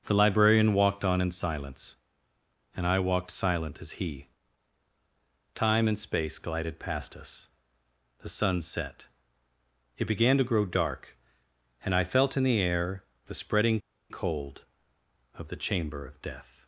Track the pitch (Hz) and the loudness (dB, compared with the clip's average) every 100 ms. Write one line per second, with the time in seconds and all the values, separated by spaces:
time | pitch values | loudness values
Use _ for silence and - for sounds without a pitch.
0 | - 104 104 101 107 110 107 98 101 98 | 2 4 4 6 6 6 4 4 2 2
1 | 95 92 92 - 85 76 71 73 - - | 0 2 0 -2 -4 -4 -6 -10 -14 -16
2 | _ _ _ _ _ _ _ - 87 92 | _ _ _ _ _ _ _ -4 0 2
3 | 92 90 90 - 95 85 80 78 80 - | 2 0 -2 -2 0 0 -4 -8 -12 -6
4 | 90 69 - _ _ _ _ _ _ _ | -6 -6 -14 _ _ _ _ _ _ _
5 | _ _ _ _ _ - 110 110 110 107 | _ _ _ _ _ -2 2 2 2 0
6 | - 87 78 - 90 82 80 78 - 78 | -2 -2 -2 -6 -6 -4 -4 -6 -6 -6
7 | - - 76 - - _ _ _ _ _ | -6 -14 -14 -16 -18 _ _ _ _ _
8 | _ _ - - 101 90 80 - 69 - | _ _ -8 0 2 0 -2 -4 -6 -12
9 | - _ _ _ _ _ _ _ _ - | -20 _ _ _ _ _ _ _ _ -6
10 | 98 101 120 139 120 110 98 90 80 65 | -4 2 4 4 2 0 2 0 0 -4
11 | - _ _ _ _ _ _ _ 95 92 | -14 _ _ _ _ _ _ _ -2 0
12 | 87 127 135 139 131 113 90 87 87 98 | 2 2 2 2 2 2 2 0 -2 -6
13 | _ _ - 95 - 107 113 110 _ _ | _ _ -10 -10 -2 2 2 0 _ _
14 | _ - 92 78 71 71 _ _ _ _ | _ -4 -2 -2 -6 -12 _ _ _ _
15 | _ _ _ - 80 87 - 95 80 71 | _ _ _ -14 -10 -8 -2 -2 -2 -6
16 | 67 - 76 67 - - | -10 -10 -10 -10 -18 -20